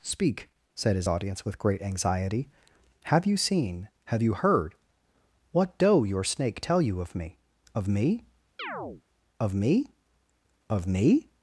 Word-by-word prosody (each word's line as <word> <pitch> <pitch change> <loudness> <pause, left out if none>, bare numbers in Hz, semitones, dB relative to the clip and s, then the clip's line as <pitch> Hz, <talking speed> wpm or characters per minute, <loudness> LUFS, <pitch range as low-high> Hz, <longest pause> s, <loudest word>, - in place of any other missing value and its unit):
"Speak," - - -2 0.3
said 110 - +1
his 90 -1 -1
audience, 95 +3 -2
with 105 - -6
great 100 -2 0
anxiety. 95 +6 -2 0.5
"Have 165 +6 +3
you 205 0 +3
seen? 120 - 0 0.2
Have 115 -1 -1
you 110 -2 +3
heard? - - +2 0.8
What 180 +1 +1
doe 190 - +7
your 95 -2 -2
Snake 120 +2 -1
tell 175 +1 +2
you 100 - 0
of 90 +2 -10
me? 85 -3 -8 0.4
Of 105 -4 -3
me? 150 - +1 1.2
Of 105 -4 -1
me? 165 - +2 0.8
Of 100 -5 -1
me?" 100 - +4
105 Hz, 140 wpm, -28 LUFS, -, 1.2 s, doe